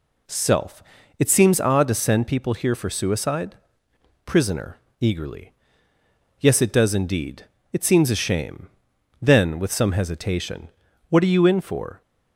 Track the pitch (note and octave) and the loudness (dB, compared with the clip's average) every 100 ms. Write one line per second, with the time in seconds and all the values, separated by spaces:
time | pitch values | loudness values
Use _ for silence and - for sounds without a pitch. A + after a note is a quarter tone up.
0 | _ _ _ - - F#2+ - - _ _ | _ _ _ -6 0 0 -2 -20 _ _
1 | _ _ C3+ - F#3+ F3+ B2+ C3+ C#3 A2+ | _ _ 0 4 4 4 0 0 0 0
2 | - A2 A#2 C3 B2 A2 B2+ A#2+ F#2+ - | 0 0 0 -4 -4 -4 -2 -4 -6 -4
3 | F#2+ G#2+ - D3+ F3+ - _ _ _ _ | -4 -2 -4 -6 -8 -14 _ _ _ _
4 | _ _ - F3+ A2+ D#2 G1+ - _ _ | _ _ 0 0 0 -4 -8 -18 _ _
5 | A#2 F2 D2 G1+ - _ _ _ _ _ | -2 -2 -8 -12 -18 _ _ _ _ _
6 | _ _ _ _ C#3 C3 A#2 B2 A2 G2+ | _ _ _ _ 2 2 2 2 2 0
7 | F#2 F#2 C#2 C2 - _ _ - - F3+ | -2 -4 -4 -12 -20 _ _ -6 2 4
8 | C#3 G#2 - F2 A#1+ G1+ - _ _ _ | 4 0 -2 -4 -4 -14 -20 _ _ _
9 | _ _ A#2+ C3 E2+ D#2+ F#2+ - G#2+ F#2+ | _ _ 4 6 4 -2 -6 0 0 0
10 | F2 E2 - F2+ - - E2+ _ _ _ | -4 -6 -4 -4 -6 -12 -16 _ _ _
11 | _ E3 F#3 F3+ F3 F#3+ - C#2 G#1 - | _ 2 2 4 4 2 -4 -8 -8 -16
12 | _ _ _ | _ _ _